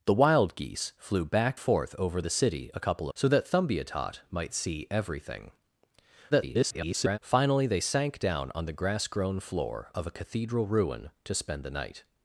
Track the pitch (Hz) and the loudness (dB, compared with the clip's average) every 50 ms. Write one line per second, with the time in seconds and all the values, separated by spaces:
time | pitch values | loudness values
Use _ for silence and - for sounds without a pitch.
0 | _ - 104 107 135 151 160 147 104 80 - - 73 55 50 - - - _ _ | _ 4 6 6 8 8 8 6 4 4 0 -6 -10 -8 -6 -8 -8 -10 _ _
1 | - - 101 92 82 76 - 107 117 127 131 - - - 110 82 65 - - - | -4 0 0 0 2 2 2 2 2 2 -2 -2 0 2 2 2 2 -4 -4 -4
2 | 95 90 85 90 82 - - - 139 117 82 67 64 - - - - - - - | -4 -2 -2 -2 -2 -2 0 2 2 2 0 -2 -8 -8 -10 -4 -2 -2 -2 -2
3 | 80 69 - - - 135 139 135 - - - 180 185 147 104 76 67 - - 73 | -4 -8 -4 0 2 4 4 4 2 2 0 2 2 2 0 -2 -2 -4 -6 -6
4 | 62 50 - - - _ - 85 82 - - - - 95 82 76 - _ - 107 | -6 -6 -8 -12 -14 _ -6 -6 -4 -4 -6 -6 -4 -4 -4 -6 -6 _ -2 -2
5 | 101 90 78 71 - - 58 50 52 - _ _ _ _ _ _ _ _ _ _ | -2 -2 -6 -8 -6 -10 -12 -12 -12 -16 _ _ _ _ _ _ _ _ _ _
6 | _ _ _ - - - - 135 78 67 - 110 135 - - - - - - - | _ _ _ -20 -2 2 2 2 2 2 2 2 2 2 0 -4 -4 -2 -2 2
7 | - - 101 110 - - - 127 139 139 139 139 135 123 101 87 - - - 139 | 2 2 2 0 0 2 4 4 6 6 4 4 4 2 2 0 0 0 0 0
8 | 143 147 - - - 95 85 73 69 65 - 82 82 80 78 - 90 95 104 107 | 0 0 -4 -2 0 0 0 0 -2 -4 -4 -4 -4 -4 -4 -2 -2 -2 0 -2
9 | - - - 104 95 95 95 95 - - 95 85 69 55 57 55 55 - - 92 | -4 -4 -2 -2 0 0 -2 -4 -4 -4 -2 -2 -2 -2 -4 -8 -10 -8 -8 -6
10 | 85 82 _ - 101 - - 117 117 113 120 117 110 98 107 110 95 73 62 57 | -6 -6 _ -10 -12 -6 -4 -4 -4 -2 -2 -2 0 2 2 2 2 2 -2 -6
11 | 53 - _ _ _ - 101 - - - 80 73 67 67 69 71 62 50 - - | -10 -16 _ _ _ -6 -6 -4 -4 -4 -6 -6 -6 -6 -4 -6 -6 -6 -10 -18
12 | _ _ _ _ | _ _ _ _